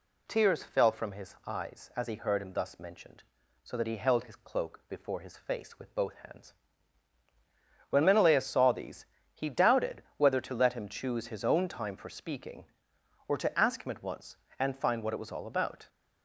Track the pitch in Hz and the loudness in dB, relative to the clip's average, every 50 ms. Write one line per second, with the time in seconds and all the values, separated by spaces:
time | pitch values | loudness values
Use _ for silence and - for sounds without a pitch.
0 | _ _ _ _ _ - - 226 220 196 170 - - - - 139 123 113 - - | _ _ _ _ _ -4 0 2 4 4 2 0 -4 -2 4 6 6 6 4 2
1 | 113 104 98 101 98 - - _ _ 113 107 95 87 - - - - - - 127 | -8 -8 -6 -10 -12 -12 -14 _ _ -8 -6 -6 -6 -8 -10 -16 -20 -10 -6 -6
2 | 120 117 110 110 - 107 101 101 98 95 92 98 92 - - - 90 87 87 - | -4 -4 -6 -4 0 0 0 0 0 -2 -2 -2 -2 -2 -8 -12 -12 -12 -12 -14
3 | - - - - _ _ _ _ _ _ _ _ _ - - 117 110 113 113 101 | -18 -20 -20 -20 _ _ _ _ _ _ _ _ _ -8 -4 -2 -2 -2 -2 0
4 | 117 135 127 120 117 - 107 _ _ - - 101 82 82 - - _ _ 98 90 | 2 2 2 2 2 -4 -18 _ _ -4 -4 -2 -2 -2 -8 -18 _ _ -10 -10
5 | - - 98 87 87 90 - - _ - 127 - - - - _ - - _ 107 | -6 -6 -6 -6 -8 -12 -16 -14 _ -6 -6 -6 -6 -14 -16 _ -18 -8 _ -2
6 | 101 95 - - - - - - - - _ _ _ _ _ _ _ _ _ _ | -2 -2 -4 -14 -18 -18 -18 -18 -20 -20 _ _ _ _ _ _ _ _ _ _
7 | _ _ _ _ _ _ _ _ _ _ _ _ _ _ _ _ _ _ - 139 | _ _ _ _ _ _ _ _ _ _ _ _ _ _ _ _ _ _ 2 4
8 | 151 185 202 220 190 165 156 135 127 - - 135 127 127 113 - 64 60 - - | 4 6 6 6 6 6 4 4 2 0 2 4 4 4 4 2 -6 -10 -12 -16
9 | - _ _ _ _ _ _ _ 151 151 123 - 175 208 262 262 - - - - | -20 _ _ _ _ _ _ _ -8 -4 2 4 4 6 6 4 0 -2 -6 -10
10 | - _ _ _ 147 139 131 131 - - 127 117 127 123 - 120 104 101 - - | -18 _ _ _ 4 4 4 4 -2 -4 0 2 2 2 2 0 -8 -8 -8 -6
11 | - 131 120 117 113 - 113 98 - 120 135 - - 180 - - 113 104 98 - | -4 -2 -2 -4 -4 -6 -8 -4 0 2 2 2 0 -2 -4 -6 -6 -6 -6 -8
12 | - 98 - - _ 165 147 - - - - - - _ _ _ _ _ _ _ | -12 -14 -14 -12 _ -8 -8 -8 -10 -12 -14 -14 -18 _ _ _ _ _ _ _
13 | _ _ _ _ _ - 147 131 - 160 - - 196 240 240 - - 135 110 - | _ _ _ _ _ -4 -4 -2 -2 -2 2 2 2 2 0 -4 -8 -8 -8 -6
14 | - 98 87 - - - - _ _ _ - _ 131 139 135 - - 131 120 113 | -6 -8 -8 -8 -10 -20 -20 _ _ _ -4 _ -2 -2 0 0 0 0 0 0
15 | 107 110 107 87 104 - 95 76 92 113 135 185 175 - - _ - _ _ _ | -2 -4 -4 -4 -6 -8 -8 -8 -8 -6 -4 -4 -4 -4 -6 _ -20 _ _ _
16 | _ _ _ _ | _ _ _ _